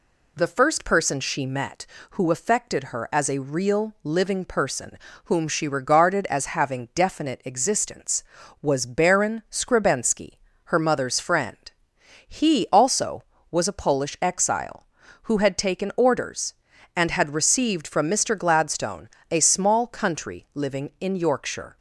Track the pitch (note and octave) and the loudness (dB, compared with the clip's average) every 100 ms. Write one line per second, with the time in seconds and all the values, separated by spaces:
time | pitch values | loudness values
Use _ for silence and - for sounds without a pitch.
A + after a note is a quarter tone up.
0 | _ _ _ - E3+ - C#4+ D#4 - F3+ | _ _ _ -2 -2 4 2 2 2 2
1 | - C#3 - - C3 C3+ B2 - - - | 2 -4 -4 -4 -4 -4 -6 -8 -18 -20
2 | - - E3 E3 - A#3+ _ D#3 C3 A#2+ | -12 -2 0 0 2 0 _ -4 -4 -8
3 | A2+ D3+ C#3+ C#3 C3+ D#3+ G3 G#3 A3 - | -2 0 0 -4 -4 -2 0 0 -2 -8
4 | D3 E3 F#3+ F#3+ F3+ - C3+ - - - | -2 0 0 -2 -4 -4 -2 -4 -10 -18
5 | - - - F3 D#3 - D3+ C#3 C3 D#3 | -20 -20 -2 0 0 -4 -4 -4 4 6
6 | F3+ G3+ F#3+ C#3+ - E3+ C#3 B2+ A#2+ - | 6 2 -2 -4 -2 -2 -2 -2 -6 0
7 | F#3 - F#3 B2 B2+ B2+ - G#3+ - - | 0 0 -8 -8 -10 -4 -2 -2 -4 -8
8 | - - - - - _ D3 C3+ A#2+ B2 | -6 -6 -6 -20 -20 _ 0 0 -2 2
9 | E3+ G3 G#3 A3+ _ - - A#3 G3 C#3 | 4 4 2 -4 _ -8 0 2 4 2
10 | - - D#2 _ _ _ - E3+ D#3+ D3 | 0 -4 -8 _ _ _ -2 0 2 0
11 | B2+ - - E3+ A2 - - _ _ _ | 0 -4 0 0 0 -10 -20 _ _ _
12 | _ - _ - D#4 C#4 - G3 B3+ - | _ -20 _ 0 2 2 4 4 4 0
13 | G#2 D2 _ _ _ E3 F3 - F3 C#3 | -4 -8 _ _ _ -2 -2 -2 -2 0
14 | C#3+ - F3+ - - G2 G1+ - _ _ | -2 -2 -4 0 -2 -2 -6 -14 _ _
15 | - - - A3 G#3 F3+ G3 F3+ G3+ - | -20 -16 -2 2 2 2 -4 -2 -4 2
16 | B3+ A#3 F2+ - - _ _ _ - - | 4 4 -4 -8 -10 _ _ _ -8 -2
17 | E3+ F#3 D#3 D3+ - - A#3+ F3+ - E3+ | 0 0 0 0 2 2 0 -2 -2 -2
18 | D3+ G#3 - G3+ F3 D#3+ D#3 - A2+ F2 | 0 0 -2 -2 2 2 2 -4 -6 -8
19 | - - _ E3 - - G3 A3+ A#3 - | -16 -20 _ 0 2 2 2 0 -2 -4
20 | G#3 D#3 - F2 _ C#3+ C#3 C3+ C#3+ _ | -4 -2 -8 -12 _ -6 -6 -6 -10 _
21 | F#3+ F#3+ E3 B2+ - - - _ | -6 0 0 0 -4 -10 -12 _